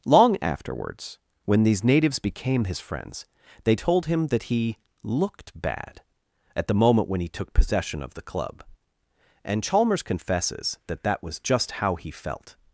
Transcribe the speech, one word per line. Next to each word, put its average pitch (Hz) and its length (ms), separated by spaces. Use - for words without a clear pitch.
Long 208 360
afterwards, 60 760
when 104 180
these 107 200
natives 143 360
became 120 460
his 92 140
friends, - 460
they 113 120
told 175 320
him 165 220
that 120 160
he" 117 340
looked - 560
bad" - 420
at - 120
the 107 60
moment 110 340
when 92 140
he 85 80
took - 240
possession - 500
of 65 100
the - 80
club; - 420
and 104 200
Chalmers 214 400
confesses - 840
that 82 160
that 101 200
was 82 160
just - 340
how 98 220
he 78 160
felt. - 440